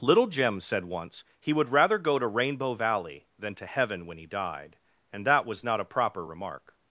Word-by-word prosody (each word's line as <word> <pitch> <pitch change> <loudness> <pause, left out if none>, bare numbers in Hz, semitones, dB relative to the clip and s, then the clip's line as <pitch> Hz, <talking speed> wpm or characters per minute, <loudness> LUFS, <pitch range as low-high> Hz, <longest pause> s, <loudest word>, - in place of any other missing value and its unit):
"Little 235 - +7
Jem 130 - +1
said 90 +1 -3
once 85 -1 -9 0.2
he 150 - 0
would 150 -4 +2
rather 145 - +6
go 150 -6 +2
to 120 -3 0
Rainbow 130 +3 0
Valley 110 -10 -2
than - - -7
to - - -13
heaven 85 - -2
when 85 -1 -13
he 80 - -16
died, 80 - -7 0.3
and 100 0 -10
that 145 -1 +6
was 110 -4 -8
not 110 -3 0
a - - -7
proper - - -1
remark." - - -12
120 Hz, 210 wpm, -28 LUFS, 95-140 Hz, 0.3 s, Little